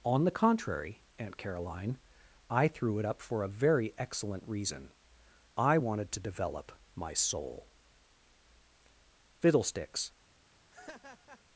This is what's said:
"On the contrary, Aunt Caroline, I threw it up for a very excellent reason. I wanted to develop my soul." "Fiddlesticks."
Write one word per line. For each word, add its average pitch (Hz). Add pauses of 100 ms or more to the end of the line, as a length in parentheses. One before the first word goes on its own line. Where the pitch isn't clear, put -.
"On 131
the 175
contrary, 107 (160)
Aunt 107
Caroline, 92 (500)
I 127
threw 117
it 107
up 107
for 110
a 98
very 117
excellent 104
reason. 95 (640)
I 139
wanted 107
to 95
develop 87 (240)
my 82
soul." 71 (1700)
"Fiddlesticks." - (1400)